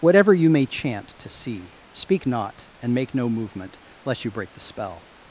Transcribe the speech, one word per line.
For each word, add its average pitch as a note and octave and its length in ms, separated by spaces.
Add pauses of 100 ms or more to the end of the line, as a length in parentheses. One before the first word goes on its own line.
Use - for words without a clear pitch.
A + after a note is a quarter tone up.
Whatever F#3+ 320
you E3 160
may D3 160
chant A2+ 540
to - 100
see, F#2+ 460 (180)
speak - 320
not A#2 440 (120)
and A#2+ 100
make B2+ 220
no B2 160
movement, G#2+ 500 (240)
lest B2+ 220
you A2+ 60
break G#2 220
the - 60
spell." F#2 460 (240)